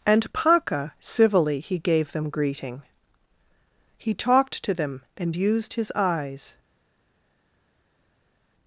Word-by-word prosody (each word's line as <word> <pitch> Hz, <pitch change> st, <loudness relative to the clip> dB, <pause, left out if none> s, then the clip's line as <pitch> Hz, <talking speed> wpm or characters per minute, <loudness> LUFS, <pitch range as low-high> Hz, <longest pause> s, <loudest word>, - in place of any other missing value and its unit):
And 220 Hz, +2 st, +3 dB
paca 290 Hz, -, +2 dB
civilly 185 Hz, -, +3 dB
he 180 Hz, +6 st, -4 dB
gave 160 Hz, -3 st, 0 dB
them 155 Hz, -1 st, -3 dB
greeting. 140 Hz, -3 st, -4 dB, 1.1 s
He 220 Hz, -2 st, -3 dB
talked 260 Hz, +6 st, +2 dB
to 195 Hz, -, 0 dB
them 140 Hz, -6 st, -5 dB
and 170 Hz, -2 st, -3 dB
used 215 Hz, +5 st, 0 dB
his 225 Hz, -3 st, -3 dB
eyes. 150 Hz, -, -2 dB
170 Hz, 105 wpm, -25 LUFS, 145-220 Hz, 1.1 s, And